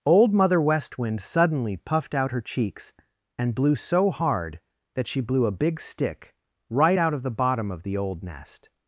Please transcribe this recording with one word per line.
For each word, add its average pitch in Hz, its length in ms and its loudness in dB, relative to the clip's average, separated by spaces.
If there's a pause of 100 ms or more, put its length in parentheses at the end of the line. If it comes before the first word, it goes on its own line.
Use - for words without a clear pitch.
Old 202 300 6
Mother 190 260 4
West 156 380 0
Wind 110 240 -2
suddenly 147 560 0
puffed - 380 -4
out 135 160 0
her 123 100 -2
cheeks - 520 -4 (440)
and 123 160 0
blew 143 220 2
so 185 340 0
hard 98 500 -2 (360)
that 127 120 -2
she - 140 -2
blew 127 240 2
a 107 60 0
big 156 280 -2
stick - 540 -6 (380)
right 160 280 2
out 165 160 0
of 135 100 -6
the 127 80 -4
bottom 117 380 -2
of 87 140 -8
the 98 140 -4
old 95 260 -4
nest. 76 460 -14 (180)